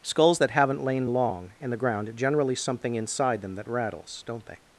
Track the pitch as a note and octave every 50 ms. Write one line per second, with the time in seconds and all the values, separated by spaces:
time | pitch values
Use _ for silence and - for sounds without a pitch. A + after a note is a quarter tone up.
0 | - - - - D#3 E3+ F3 - D3 B2+ B2 D3+ C#3 C3+ C3+ D3 C#3 C3 C3 C3
1 | B2+ B2 A#2+ B2+ B2+ A#2 F#2 F2+ F2+ F#2 - - C#3+ B2+ A#2+ G#2+ B2+ B2 A2 G#2
2 | G#2 A2 A2+ A2+ C3 C3+ D3 D3+ C#3+ C3 B2+ - - C#3 B2+ A#2 - B2 A#2+ A2+
3 | A2 A2 - - C#3 B2+ A#2 G#2+ G2 F#2+ F#2+ G2 G#2+ A#2+ A#2 B2 A#2 G#2 F2+ D#2
4 | - - - - - - A#2 A#2 G#2 - - - _ _ _